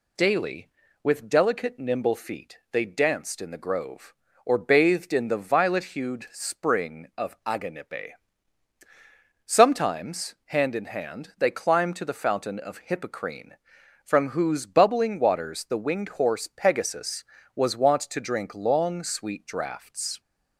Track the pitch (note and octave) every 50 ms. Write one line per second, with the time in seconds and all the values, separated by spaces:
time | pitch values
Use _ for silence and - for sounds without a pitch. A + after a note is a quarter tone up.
0 | _ _ _ - E3+ G3 G#3+ F3 G2+ D2 C2 E2 - _ _ _ _ _ _ _
1 | _ C#3 D3 C#3+ A#2 G#2+ D3 D3 F3+ A3+ A#3+ A#3+ - B3 A#3+ - C3+ B2 B2 B2+
2 | A#2 A#2 A2+ - - - G2+ C#2 - _ - - _ _ - A#2+ A#2 G2+ F2+ -
3 | C#3+ D3+ - F2 D#2+ - - - G2+ E2+ E2+ E2 E2 F2+ F#2+ F2 D2 C2 B1+ -
4 | - - _ _ _ _ _ _ _ - B2 A#2 F#2 - C#3 D3 D#3 E3+ F3+ E3+
5 | F3 _ D#3 C3 A#2+ A2+ A2+ G#2 G2 F#2+ C3+ D#3 F#3 F#3 F3+ F#3 F3 - - C#3+
6 | B2+ B2+ B2+ A#2+ - - - - - - - _ - D#3 B2 G2+ F2 D#2+ D#2 D#2+
7 | E2 - _ - A2+ F#2 - _ _ A2+ A2 G#2+ G2+ F#2 D#2+ D2+ C#2+ _ - A1+
8 | G1+ - - _ _ _ _ _ _ _ _ _ _ _ _ _ - _ - -
9 | - - _ _ _ _ _ _ _ - - - A3+ C4+ C#4+ - D#3 G#2 E2+ D#2
10 | E2+ C#3 F3 - - - - _ _ _ - D3 C#3 C3+ A#2 A2+ G2+ - A#2 G#2+
11 | E2 C#2+ D2+ A2+ D#3+ - _ _ - - - - - E3+ E3 E3+ F3 F3 F3 -
12 | F3 D3 C#3 - - B2 G#2 G2 - G#2 G2 G2+ - G2+ G2 - _ - F3+ F3+
13 | - - - - - F2 D2 - - - - _ _ _ - - _ - _ _
14 | _ - - C#3+ C#3 C3+ - D#3+ E3+ D#3+ D#3 C#3+ B2 G#2 _ D#3+ F#3+ G#3 A#3+ A#3
15 | A3+ A3+ G#3+ E3 B2 G#2+ F#2 E2+ E2 D#2+ D#2+ - - _ B2+ A2 G#2+ C#3+ E3+ G3
16 | G3+ - - - C#3 A#2+ A2+ G#2 - - _ - - G3 D#3 A#2 G2 - - E2+
17 | - - - - - _ - - - _ _ - C3 B2 G#2+ A#2 B2+ C#3+ D3 C#3+
18 | - - - D3 A2+ A#2 B2 A2 G2+ G2 - G2+ G2+ A2+ C3+ D#3 E3+ F3 F3 F3
19 | E3 - - - - G#2+ G2+ - _ - - F2+ D#2 C#2 B1+ - - - _ -
20 | - - - - _ _ _ _ _ _ _